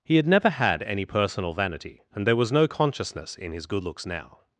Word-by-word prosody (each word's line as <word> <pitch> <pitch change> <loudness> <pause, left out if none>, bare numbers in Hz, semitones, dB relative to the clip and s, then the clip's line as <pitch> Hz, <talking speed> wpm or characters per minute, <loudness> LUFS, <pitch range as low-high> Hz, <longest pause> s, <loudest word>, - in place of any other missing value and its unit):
He 160 - +2
had 160 -1 +5
never 200 +5 +6
had 125 - +1
any 100 -2 -4
personal 95 -4 -2
vanity, 90 -5 -5
and 100 -1 -5
there 115 0 +5
was 120 0 +1
no 155 +2 +5
consciousness 150 -2 -3
in 90 -3 -10
his 80 -1 -9
good 100 +1 -4
looks 85 -3 -9
now. - - -9
105 Hz, 220 wpm, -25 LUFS, 95-150 Hz, -, never